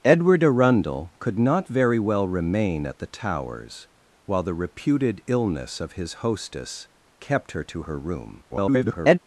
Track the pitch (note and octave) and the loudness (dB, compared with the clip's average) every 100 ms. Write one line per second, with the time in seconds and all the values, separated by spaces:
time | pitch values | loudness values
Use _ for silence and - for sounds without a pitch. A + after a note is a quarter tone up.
0 | - E3 F3 F3+ D#3+ B2 B2+ A#2+ D#2 C2+ | 6 6 6 6 4 6 6 6 2 -4
1 | F2 _ G2+ F#2 B2 F3 F#3 B2+ B2 A#2 | -8 _ -4 0 2 2 0 0 2 2
2 | G#2 G#2 F#2+ F2+ E2+ G2+ G#2 D#2 C#2+ - | 0 0 0 0 0 0 0 -2 -6 -8
3 | - - G#2+ D#2 B1 A#1 A1+ - - _ | -14 -8 -6 -4 -6 -10 -14 -18 -20 _
4 | _ _ - F#2+ F2+ E2+ F2 - - C#3+ | _ _ -4 -2 -2 -4 -6 -4 -2 0
5 | C3 G2 - B2 A2 D2+ B1+ - E2 - | 0 -2 -2 0 0 -2 -6 -10 -10 -8
6 | E2+ - A2+ A2+ - C#2 B1 - - _ | -10 -4 -4 -4 -6 -12 -12 -14 -18 _
7 | _ _ - C#3 - - D2+ E2+ D2+ D2 | _ _ -4 -4 -4 -10 -8 -10 -8 -8
8 | D2+ D#2+ A1 G#1 _ A#1+ G2 C3 B2 - | -6 -8 -10 -18 _ -2 2 2 0 0
9 | E2 F3 | 2 4